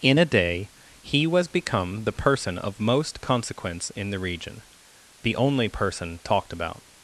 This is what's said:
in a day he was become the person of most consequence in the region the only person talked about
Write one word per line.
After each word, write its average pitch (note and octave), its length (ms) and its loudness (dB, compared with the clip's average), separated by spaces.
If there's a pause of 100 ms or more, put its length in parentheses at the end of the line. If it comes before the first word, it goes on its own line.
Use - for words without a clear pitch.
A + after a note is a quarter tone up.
in C3+ 160 8
a E3+ 80 8
day F#2+ 460 2 (320)
he D3 260 2
was F3 220 2
become G#2+ 560 -2
the G#2+ 80 -2
person B2+ 440 0
of G2 220 -6
most B2 400 0
consequence G2+ 800 -4
in G2+ 140 -4
the G2 80 -4
region F2+ 420 -6 (640)
the A2+ 120 2
only B2+ 320 2
person F2 560 -4
talked - 300 0
about E2 280 -8 (220)